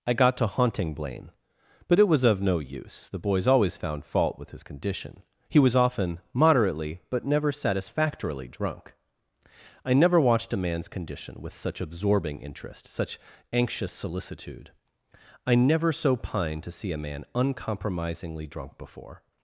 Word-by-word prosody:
I 120 Hz, -, +4 dB
got 125 Hz, +1 st, +5 dB
to 115 Hz, -, +2 dB
haunting 105 Hz, -, 0 dB
Blaine; 70 Hz, -4 st, -8 dB, 0.6 s
but 175 Hz, -, +5 dB
it 210 Hz, -, +9 dB
was 155 Hz, -7 st, +3 dB
of 110 Hz, -5 st, +5 dB
no 95 Hz, -3 st, +2 dB
use, 70 Hz, -3 st, -9 dB
the -, -, -7 dB
boys 95 Hz, -2 st, 0 dB
always 125 Hz, -9 st, +5 dB
found 75 Hz, -1 st, -5 dB
fault -, -, 0 dB
with -, -, -12 dB
his -, -, -14 dB
condition; 95 Hz, +8 st, -7 dB, 0.3 s
he -, -, +6 dB
was 130 Hz, -3 st, +5 dB
often 100 Hz, -9 st, +2 dB
moderately 95 Hz, -, +3 dB
but 125 Hz, -1 st, -1 dB
never 150 Hz, +1 st, +2 dB
satisfactorily 100 Hz, -, -2 dB
drunk. 60 Hz, -, -7 dB, 0.9 s
I 130 Hz, -, +2 dB
never 175 Hz, +6 st, +7 dB
watched 115 Hz, -5 st, +3 dB
a 95 Hz, -, -1 dB
man's 85 Hz, -1 st, -3 dB
condition 90 Hz, -5 st, -9 dB
with -, -, -10 dB
such -, -, -5 dB
absorbing 85 Hz, -3 st, -1 dB
interest, 70 Hz, -1 st, -12 dB
such -, -, -4 dB, 0.3 s
anxious 120 Hz, 0 st, 0 dB
solicitude; -, -, -7 dB, 0.7 s
I 125 Hz, -, +4 dB
never 160 Hz, +7 st, +4 dB
so 135 Hz, -3 st, +2 dB
pined 80 Hz, -8 st, -4 dB
to 85 Hz, -, -9 dB
see 90 Hz, -1 st, -4 dB
a 75 Hz, -1 st, -6 dB
man 75 Hz, 0 st, -8 dB
uncompromisingly 90 Hz, -, -3 dB
drunk 70 Hz, -, -11 dB
before. -, -, -15 dB
100 Hz, 155 wpm, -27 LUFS, 85-130 Hz, 0.9 s, it